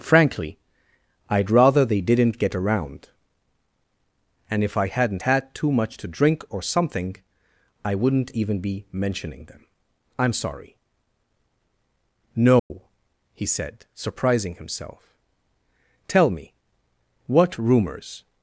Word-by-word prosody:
"Frankly, 145 - +4 0.7
I'd 100 0 0
rather 135 +4 +7
they 105 -5 0
didn't 120 +3 +2
get 100 0 -1
around. 95 -6 -3 1.4
And 105 -1 0
if 105 - -3
I 100 -2 +1
hadn't 100 -2 -2
had 135 +3 0
too 150 -2 -2
much 110 -3 -1
to - - -10
drink 150 - +1
or 100 -4 -8
something 95 - -2 0.7
I 100 -1 -2
wouldn't 130 +3 +1
even 105 -4 -3
be 100 +1 -6
mentioning 85 -6 -6
them. - - -25 0.5
I'm 125 -2 +1
sorry." - - -7 1.6
"No," 125 +1 +3 0.5
he - - -7
said, - - -4
surprising 120 -9 -1
himself. - - -11 0.9
"Tell - - +5
me. - - -10 0.7
What 170 +6 +3
rumors?" 115 -6 0
110 Hz, 115 wpm, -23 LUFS, 95-125 Hz, 1.6 s, rather